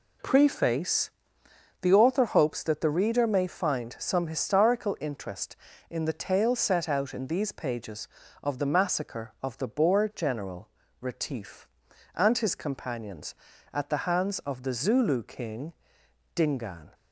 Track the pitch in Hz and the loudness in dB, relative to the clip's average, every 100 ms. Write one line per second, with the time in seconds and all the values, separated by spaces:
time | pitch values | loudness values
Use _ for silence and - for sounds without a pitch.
0 | _ _ - 269 285 - 131 123 180 - | _ _ 2 6 6 4 0 0 -2 -4
1 | - _ _ _ _ - _ _ 180 196 | -4 _ _ _ _ -20 _ _ 4 8
2 | 247 262 240 180 151 - - 151 156 156 | 6 4 4 4 4 2 -2 0 0 2
3 | 214 233 226 202 180 - 165 131 117 - | 2 2 2 2 0 -2 -2 -2 -4 -10
4 | - 180 165 160 - 196 220 240 208 - | -2 -2 -2 -4 0 4 4 2 -2 -4
5 | 151 143 - 98 - - - - _ 165 | -6 -6 -8 -8 -10 -14 -20 -20 _ -2
6 | 160 160 - 190 226 247 - 180 160 139 | -2 -4 0 2 2 0 0 0 0 -2
7 | 139 - 131 170 208 - 147 123 113 104 | -2 -6 -4 -2 -2 -4 -4 -4 -6 -12
8 | - - - - 143 127 139 170 196 - | -14 -18 -20 -6 -6 -2 0 2 0 -4
9 | - 117 113 _ 135 - 120 - 160 196 | -6 -8 -10 _ -10 -6 -6 2 2 4
10 | 214 - 156 117 98 90 - _ _ _ | 0 -2 -2 -2 -4 -8 -12 _ _ _
11 | 127 120 - 127 98 - - _ _ - | -8 -8 -8 -8 -8 -18 -20 _ _ -20
12 | - - 202 240 214 - 147 135 127 117 | -14 2 2 2 -2 -2 -4 -4 -6 -6
13 | 107 82 - - - - _ 143 - 143 | -6 -10 -12 -16 -20 -20 _ -6 -2 -4
14 | - 175 190 190 - 127 127 120 147 254 | 0 0 0 -4 -6 -4 -4 -2 0 2
15 | 214 127 - - 113 110 156 - _ _ | 2 0 -4 -10 -8 -6 -8 -12 _ _
16 | _ _ _ - 151 135 107 85 78 _ | _ _ _ 0 0 0 -4 -10 -16 _
17 | _ | _